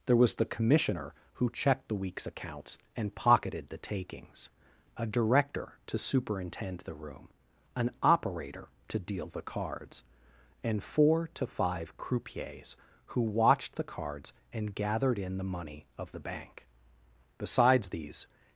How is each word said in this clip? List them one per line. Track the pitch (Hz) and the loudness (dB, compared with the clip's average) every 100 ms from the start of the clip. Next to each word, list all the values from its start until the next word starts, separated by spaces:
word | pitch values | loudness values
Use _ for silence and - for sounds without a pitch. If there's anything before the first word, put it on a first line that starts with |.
| - | 4
There | |
was | 120 120 | 6 6
the | - | 4
commissioner, | 110 - 113 156 - 85 71 - _ | -2 2 4 4 4 -2 -6 -12 _
who | - 123 | -2 -2
checked | - 139 135 - | 2 2 2 0
the | |
week's | 104 95 - - | -4 -2 -4 -6
accounts | - 85 73 - - _ | -6 -10 -10 -6 -8 _
and | - 104 | -6 -6
pocketed | - 120 117 95 85 69 | 0 4 6 4 -6 -8
the | - | -10
takings; | - 101 92 - - - - _ _ _ _ - | -6 -6 -6 -12 -12 -10 -10 _ _ _ _ -6
a | |
director | 117 120 110 131 139 - - - | -2 2 4 4 2 -6 -6 -12
to | - - | -6 -2
superintend | - 131 123 98 90 - 98 92 | 2 2 0 -4 -4 -6 -6 -6
the | - | -8
room; | 78 78 67 - _ _ _ _ | -8 -10 -10 -16 _ _ _ _
an | - 120 - | -2 -2 2
operator | 139 165 104 87 71 - - _ _ | 4 4 2 -6 -8 -12 -14 _ _
to | 107 | -4
deal | 90 95 82 | -2 -4 -4
the | - | -8
cards, | - 107 87 - - - - _ - - _ _ | -6 -4 -4 -6 -8 -10 -12 _ -20 -20 _ _
and | 113 107 | -2 -2
four | - - 151 160 165 | -2 4 4 4 -2
to | - | -6
five | 131 - 92 87 82 - | -6 0 0 -2 -8 -10
croupiers, | - 123 - - 71 71 - - _ _ _ | -2 -2 -2 -8 -8 -10 -12 -14 _ _ _
who | 127 | -2
watched | 113 104 113 135 - | 0 4 6 4 2
the | - | -8
cards | - - 73 73 - _ _ | -8 -6 -8 -8 -10 _ _
and | 113 107 | -6 -4
gathered | 98 104 110 131 110 | -4 -2 0 0 0
in | 92 95 | -2 -4
the | |
money | 95 90 76 73 - - | -2 -4 -6 -12 -14 -12
of | - | -10
the | 85 | -8
bank. | 69 - - - _ _ - _ _ _ _ _ | -8 -10 -12 -20 _ _ -20 _ _ _ _ _
Besides | 101 - 123 131 - | 0 4 6 6 2
these | 82 73 - - _ _ | -6 -6 -8 -8 _ _